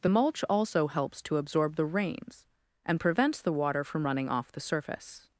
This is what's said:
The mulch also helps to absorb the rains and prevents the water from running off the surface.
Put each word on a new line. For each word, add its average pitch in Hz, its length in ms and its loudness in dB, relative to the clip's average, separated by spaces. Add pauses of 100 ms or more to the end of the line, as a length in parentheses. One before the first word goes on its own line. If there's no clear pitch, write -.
The 185 80 4
mulch 240 420 4
also 196 380 2
helps 143 360 -4
to 156 140 -2
absorb 151 380 0
the 156 100 0
rains 175 600 -6 (380)
and 165 160 0
prevents 247 400 2
the 170 120 0
water 143 320 0
from 156 220 -2
running 135 260 0
off 123 220 -2
the - 80 -10
surface. - 680 -6 (120)